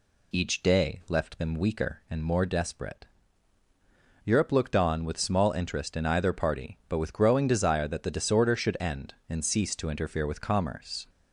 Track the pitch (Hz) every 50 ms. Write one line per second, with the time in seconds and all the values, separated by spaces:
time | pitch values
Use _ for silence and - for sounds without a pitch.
0 | _ _ _ _ _ _ - 90 87 - - - - 92 90 95 82 71 - -
1 | - - 85 78 - - - - 82 80 80 78 90 110 110 - - - - -
2 | _ _ 90 80 78 80 85 90 95 90 87 85 85 - - - - 50 - _
3 | - _ _ _ _ _ _ _ _ _ _ _ _ _ _ _ _ _ _ _
4 | _ _ _ _ _ 107 110 135 - - 139 131 123 - - 98 90 82 80 80
5 | 82 80 80 - - - 95 92 101 104 - 82 90 - - 73 71 - - 80
6 | 80 80 82 90 87 92 85 - - 78 73 65 65 - - _ _ _ 87 80
7 | 80 78 - - 107 110 123 139 139 127 127 101 95 85 78 78 76 76 82 76
8 | - 85 76 - - - 107 110 120 117 120 - - 117 90 - 90 85 71 67
9 | 65 - - _ _ - 80 80 76 - - 110 95 - - - - 80 76 -
10 | 80 76 - 78 76 73 76 - - - 104 101 87 67 - - - - - -
11 | - _ _ _ _ _